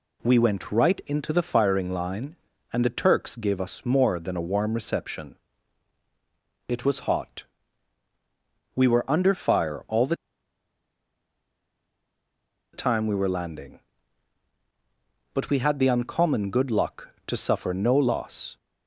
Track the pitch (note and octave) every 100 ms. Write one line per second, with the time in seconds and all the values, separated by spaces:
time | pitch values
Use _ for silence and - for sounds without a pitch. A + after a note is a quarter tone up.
0 | _ _ A#2 B2 A2+ G2+ - G#2+ D3 F#3+
1 | - D3 C#3+ E3 - A#2+ G#2 G2 F#2 F#2
2 | F2+ G2 C#3+ - _ _ _ - A#2+ -
3 | F#3 C3 - - G#2 F#2+ F2+ - A#2+ C3+
4 | B2 F2 E2 F2+ E2+ G2+ G#2+ A2+ - G2
5 | - - D2 B1+ _ _ _ _ _ _
6 | _ _ _ _ _ _ - A#2+ C3+ C#3
7 | - E2 C2 - - _ _ _ _ _
8 | _ _ _ _ _ _ _ - C3 A#2+
9 | - D#3 F#3 F#3+ - G2 D#2+ D2 - A2+
10 | C3+ E3 _ _ _ _ _ _ _ _
11 | _ _ _ _ _ _ _ _ _ _
12 | _ _ _ _ _ _ _ - B2+ A2+
13 | A2 G2+ F#2+ F2+ E2+ D2+ C#2 C2+ _ _
14 | _ _ _ _ _ _ _ _ _ _
15 | _ _ _ C3+ - C#3 C#3 C#3+ C3 B2
16 | A#2+ - E3+ B2 G2+ A#2+ C3+ G#2+ E2 -
17 | - _ - A#2 - G#2+ F#2+ F#2 A2+ C3+
18 | B2+ C#2+ - - - - _ _